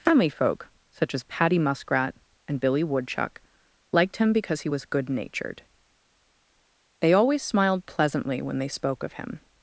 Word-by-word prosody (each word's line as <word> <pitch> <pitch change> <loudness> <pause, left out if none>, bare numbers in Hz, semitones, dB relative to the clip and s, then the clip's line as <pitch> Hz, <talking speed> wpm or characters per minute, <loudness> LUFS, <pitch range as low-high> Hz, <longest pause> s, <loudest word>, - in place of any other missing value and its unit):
Friendly 300 - +6
folk, - - -1 0.2
such - - -3
as 135 -2 -3
Paddy 165 +5 +2
Muskrat 135 -3 0 0.3
and 140 -2 -3
Billy 135 +4 +2
Woodchuck, 135 -6 -3 0.5
liked 175 +2 +3
him 220 -1 +4
because 170 -9 -1
he - - -4
was 145 -2 -3
good 140 -2 -2
natured. 135 - -5 1.4
They 165 +1 +6
always 265 +9 +5
smiled 195 -3 +2
pleasantly 145 -4 -1
when - - -4
they 135 +1 -3
spoke 135 -2 -4
of - - -6
him. - - -11
150 Hz, 155 wpm, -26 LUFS, 135-190 Hz, 1.4 s, Friendly